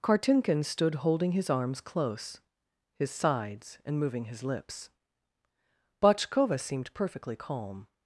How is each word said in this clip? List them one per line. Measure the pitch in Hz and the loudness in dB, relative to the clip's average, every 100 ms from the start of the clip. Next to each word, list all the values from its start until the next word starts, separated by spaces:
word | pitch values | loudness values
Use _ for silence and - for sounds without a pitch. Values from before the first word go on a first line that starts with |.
Kartinkin | - 214 - 269 226 151 | 2 2 4 4 4 0
stood | 147 - 160 | 0 0 0
holding | 156 160 160 180 | 2 0 2 2
his | 185 180 | 0 0
arms | 131 123 131 | 0 0 -4
close | - 175 131 107 - - _ _ _ _ _ | -6 -2 -2 -4 -10 -16 _ _ _ _ _
his | _ 139 | _ -4
sides | - 160 131 104 104 - - | 0 0 0 -4 -10 -16 -14
and | - 147 | -4 -2
moving | 147 120 | 0 -2
his | 113 117 | -8 -8
lips. | 127 127 - - - _ _ _ _ _ _ _ _ _ _ _ | -4 -6 -6 -16 -16 _ _ _ _ _ _ _ _ _ _ _
Botchkova | 202 202 - 269 269 139 | 6 6 0 2 2 0
seemed | - 135 131 | -2 -6 -6
perfectly | - 190 - - | -4 -4 -4 -8
calm. | 110 - 135 101 98 98 _ | -8 -6 -6 -6 -12 -16 _